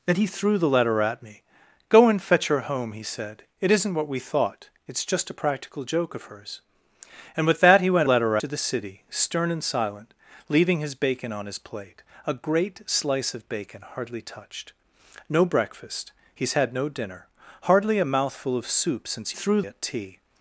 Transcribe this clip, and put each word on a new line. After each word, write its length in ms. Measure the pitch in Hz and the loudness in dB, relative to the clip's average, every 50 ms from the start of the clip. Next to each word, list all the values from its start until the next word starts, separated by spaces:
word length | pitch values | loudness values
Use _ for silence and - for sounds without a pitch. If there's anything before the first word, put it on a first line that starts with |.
| _ | _
Then 100 | - 175 | 0 0
he 120 | 180 214 | 0 0
threw 300 | 180 - - - 208 208 | -2 -2 -2 0 0 2
the 120 | 196 170 147 | 2 2 4
letter 320 | 131 127 120 117 110 107 | 4 4 4 4 2 2
at 220 | 107 110 120 - - | 0 0 -2 -6 -14
me. 200 | 110 104 - _ _ _ _ _ _ _ _ _ _ | -20 -20 -20 _ _ _ _ _ _ _ _ _ _
'Go 180 | - 220 240 | 8 8 8
and 140 | 233 214 190 | 8 4 0
fetch 260 | - - 180 165 - | 2 2 2 2 4
her 140 | - 151 135 | 0 0 0
home,' 320 | 120 - 143 127 120 113 104 | 0 -4 -4 -4 -4 -6 -8
he 100 | 110 107 | -10 -10
said; 400 | - - - 110 104 107 - - _ _ _ | -10 -8 -8 -8 -10 -10 -18 -20 _ _ _
'it 120 | 196 180 | 2 2
isn't 220 | 214 208 208 208 180 | 4 4 2 0 -2
what 140 | 156 151 | -2 -2
we 120 | 147 135 127 | -2 -4 -6
thought! 500 | - - - 143 120 101 - _ - _ _ _ _ | -6 -2 0 2 2 2 -2 _ -20 _ _ _ _
It's 180 | - 127 - - | -8 -8 -6 -4
just 240 | - 190 170 - - | -2 -4 -4 -4 -8
a 60 | - | -8
practical 480 | - - 151 139 131 - - - 151 127 | -2 -2 -2 -2 -2 -8 -12 -10 -10 -8
joke 320 | 120 160 165 170 160 - | -2 -2 -2 -2 -2 -8
of 100 | 123 - | -14 -12
hers.' 360 | - 110 101 101 - - - _ _ _ _ _ _ _ _ - - - - - - _ | -14 -18 -16 -14 -16 -16 -16 _ _ _ _ _ _ _ _ -20 -20 -20 -20 -20 -8 _
And 100 | - 156 | 0 2
with 140 | 160 160 - | 2 4 8
that 220 | - 180 190 196 | 8 8 8 8
he 80 | 185 185 | 6 2
went 200 | 180 175 151 | 2 2 4
letter 320 | 135 127 120 117 113 107 | 4 4 4 4 2 2
to 100 | 107 101 | 0 0
the 100 | 135 147 | -2 -4
City, 460 | 143 - - - 117 98 98 95 - _ _ | -4 -4 -4 -4 -4 -6 -8 -14 -16 _ _
stern 420 | - - - - - 170 170 170 | -4 -4 -4 -2 0 -2 -2 -2
and 120 | 170 160 - | -2 -4 -4
silent, 500 | - - 127 113 104 101 104 110 _ _ _ _ - - - - | -4 -2 -2 -2 -4 -6 -10 -18 _ _ _ _ -20 -20 -20 -8
leaving 320 | _ 147 156 175 170 180 160 | _ 4 4 4 4 2 -2
his 160 | 151 147 135 | -2 -8 -4
bacon 360 | _ 147 135 127 123 - 117 | _ -2 -2 -2 -2 -6 -8
on 140 | 107 104 101 | -8 -8 -8
his 100 | 101 98 | -10 -12
plate 460 | - _ - - 104 98 92 _ - _ _ - - - | -14 _ -12 -12 -12 -12 -14 _ -20 _ _ -20 -10 -8
a 80 | - 139 | -8 -8
great 460 | 120 - 151 156 165 180 208 _ - 208 | -6 -4 -2 0 0 0 -2 _ -14 -8
slice 460 | - - - - 147 135 135 123 - - | -4 -4 -4 -2 -2 -2 -2 -4 -6 -8
of 140 | 117 _ | -10 _
bacon 340 | _ 123 104 101 - - 104 | _ -8 -8 -8 -10 -16 -18
hardly 400 | 98 - - 135 123 107 120 113 | -18 -12 -10 -10 -8 -8 -10 -12
touched. 520 | - - - 110 101 _ - - - - _ _ _ _ _ _ _ - - - - _ | -12 -12 -16 -18 -18 _ -16 -16 -16 -18 _ _ _ _ _ _ _ -20 -20 -20 -10 _
No 160 | 147 160 185 | 2 2 2
breakfast, 640 | 175 151 127 107 - - - - - - - - - _ _ _ _ _ | 4 2 0 0 0 -6 -18 -14 -10 -10 -10 -10 -12 _ _ _ _ _
he's 200 | - 131 120 - | -6 -6 -2 0
had 200 | 151 135 127 127 | 0 0 0 -2
no 160 | 127 139 151 | -6 -6 -6
dinner, 380 | 139 - 113 95 90 90 - _ _ _ - - - - - | -6 -8 -10 -10 -10 -16 -20 _ _ _ -20 -20 -20 -8 2
hardly 360 | - 180 202 202 214 220 202 | 4 4 4 4 2 0 0
a 60 | 175 | 0
mouthful 520 | 139 135 135 139 135 - - - 135 127 | 0 0 0 0 -2 -6 -6 -4 -2 -2
of 120 | 123 113 - | -2 -2 -2
soup 380 | - - - 175 135 110 _ | -2 0 0 -2 -2 -4 _
since 280 | - - 113 107 - | -8 -10 -8 -8 -10
threw 300 | - - - 196 208 208 190 | -10 -4 0 0 0 0 0
at 160 | 196 - _ | -4 -8 _
tea." 380 | - - - 117 101 95 95 _ _ _ _ _ | -10 -6 -6 -8 -8 -8 -16 _ _ _ _ _